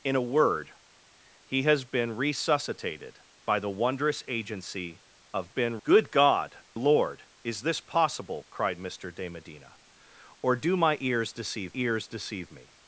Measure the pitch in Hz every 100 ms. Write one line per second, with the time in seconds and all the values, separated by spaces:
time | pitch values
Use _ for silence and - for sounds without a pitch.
0 | 135 135 123 143 131 80 76 - _ _
1 | _ _ - - _ 135 147 151 127 123
2 | 117 110 143 143 - 143 - - 95 76
3 | 65 - - _ - 104 101 98 120 131
4 | 151 143 - 117 107 101 - 98 87 82
5 | _ _ _ 101 87 - 120 113 - 202
6 | 156 139 143 101 76 - - 113 135 147
7 | 82 71 - _ 120 104 135 160 - 165
8 | 156 - 95 80 - - 104 87 92 -
9 | 92 82 90 85 82 73 65 - _ _
10 | - - - - 127 123 156 185 160 151
11 | 131 120 110 - 110 110 92 131 120 113
12 | - 110 - 98 87 71 62 _